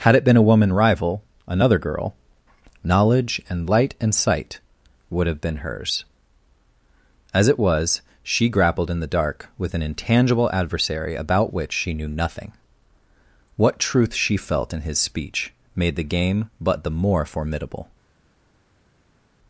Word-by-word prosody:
Had 115 - +7
it - - +5
been 125 -2 +7
a 110 -1 +7
woman 105 -4 +6
rival, 100 -3 +2 0.3
another - - +4
girl, - - -6 0.7
knowledge 110 +7 +3
and 85 -1 -5
light 115 +6 +3
and 110 -2 +2
sight - - 0 0.5
would 90 0 0
have 80 -3 -3
been 80 -1 -5
hers. 75 - -4 1.3
As 100 +3 +5
it 145 - +4
was, 85 -5 +2 0.2
she 115 - +2
grappled 85 -6 +1
in 85 -1 -3
the 80 -3 -7
dark - - -2
with - - -5
an 85 - -2
intangible 120 +9 +2
adversary 80 -3 -2
about - - 0
which - - -5
she 85 - -2
knew 75 0 -7
nothing. 80 +2 -6 1.0
What - - +3
truth 120 -4 +1
she 105 - +1
felt 95 -2 -4
in 80 -2 -7
his 75 -3 0
speech - - -2 0.2
made 85 -1 -1
the 85 -1 -5
Game 95 +6 -1
but - - -1
the - - -4
more 90 -1 0
formidable. 75 -1 -8
90 Hz, 150 wpm, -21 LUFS, 80-110 Hz, 1.3 s, Had